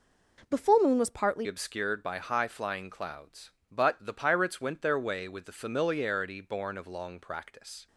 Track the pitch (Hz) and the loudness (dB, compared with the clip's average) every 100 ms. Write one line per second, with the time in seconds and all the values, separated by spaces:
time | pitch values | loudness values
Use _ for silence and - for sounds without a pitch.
0 | _ _ _ _ - 277 - 453 349 254 | _ _ _ _ -2 0 6 8 8 6
1 | 233 - 202 196 220 185 - 107 101 104 | 2 2 0 0 -6 -6 -6 -2 0 0
2 | 95 92 - 120 117 - 104 95 95 - | -2 -6 -2 0 0 -2 -4 -4 -8 -10
3 | 90 73 71 - - _ _ 104 131 - | -10 -10 -16 -20 -20 _ _ 2 2 2
4 | 104 107 147 175 180 - 127 160 156 143 | -10 -2 2 2 2 -2 -6 -2 0 0
5 | 117 95 92 95 87 - 113 127 170 156 | 0 -2 -4 -10 -12 -10 -4 0 0 0
6 | 117 98 95 98 101 101 98 98 90 90 | 0 -2 -2 -8 -6 -4 -4 -6 -10 -8
7 | 90 87 - 82 - - - - - | -8 -12 -10 -10 -10 -20 -18 -18 -18